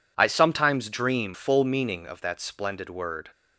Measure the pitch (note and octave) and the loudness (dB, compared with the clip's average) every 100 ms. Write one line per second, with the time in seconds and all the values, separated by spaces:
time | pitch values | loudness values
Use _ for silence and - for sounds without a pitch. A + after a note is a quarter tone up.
0 | _ - G#2+ - E3 D3+ D3 C#3 G#2+ G#2+ | _ 2 2 6 4 6 2 2 -4 -2
1 | B2 B2+ G2+ F2+ - C3+ C3+ C3+ B2 F2 | 0 0 -4 -6 2 4 4 0 -2 -6
2 | E2+ E2+ F2 F2 - - G2+ F#2+ F2+ F2+ | -10 -8 -6 -6 -10 -6 -6 -6 -10 -8
3 | F2 D#2+ - _ _ | -6 -8 -12 _ _